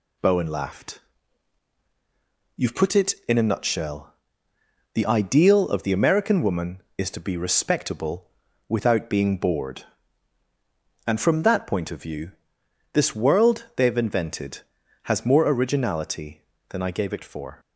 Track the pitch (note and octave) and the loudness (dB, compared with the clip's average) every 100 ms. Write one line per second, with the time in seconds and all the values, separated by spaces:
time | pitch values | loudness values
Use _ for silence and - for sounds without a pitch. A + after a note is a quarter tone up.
0 | _ _ G2 F2+ E2 D2+ C#2 - - - | _ _ 0 0 -2 -4 -6 -10 -18 -18
1 | _ _ _ _ _ _ _ _ _ _ | _ _ _ _ _ _ _ _ _ _
2 | _ _ _ _ _ - B2 - G3 G3+ | _ _ _ _ _ -4 -2 2 2 4
3 | F#3+ - - A#2 A2 G2 - - D#2 D2 | 0 -4 0 2 2 0 -2 -4 -4 -8
4 | - _ _ _ _ _ _ _ _ - | -14 _ _ _ _ _ _ _ _ -2
5 | G2+ A2+ G2 C#3 F#3 G#3 F#3 F#2+ G2 F#2+ | 2 2 4 6 6 6 2 -2 0 2
6 | C3 G3 - G3 G#2+ F2 F2 F#2 _ - | 2 2 2 0 2 0 -4 -8 _ -6
7 | F2+ - E2+ F2 F2+ - - F3 - E2+ | -6 -6 -6 -4 -2 -2 -2 -4 -4 -6
8 | D#2 F2 _ _ _ _ _ G#2+ A#2+ A#2 | -6 -6 _ _ _ _ _ 0 2 2
9 | - G2+ G2+ F#2 F#2 D#2 C2+ C2+ - _ | 2 0 0 0 0 -2 -6 -12 -20 _
10 | _ _ _ _ _ _ _ _ _ _ | _ _ _ _ _ _ _ _ _ _
11 | - A2+ - D#3+ F#3 A#3 - G2 E2 E2 | -4 0 2 4 2 2 0 -4 -4 -8
12 | E2 D2+ E2 _ _ _ _ _ _ - | -8 -8 -8 _ _ _ _ _ _ -2
13 | C#3+ A2 A#2+ F#3 A#3 G#3+ - - B2+ A#2 | -2 0 2 4 2 0 -6 0 0 2
14 | A2+ G2 E2 - C#2+ - _ _ _ _ | -2 -2 -4 -8 -10 -12 _ _ _ _
15 | - A2 A#2+ C#3+ C#3+ B2 C3 C#3 A#2+ E2 | -4 -2 2 2 2 0 0 -2 -2 -4
16 | D#2 - D#2 D#2 _ _ _ F#2 F#2 F2+ | -6 -8 -12 -14 _ _ _ -6 -4 -4
17 | G2+ G2+ - D#2 C#2 - _ | -4 -6 -10 -12 -12 -16 _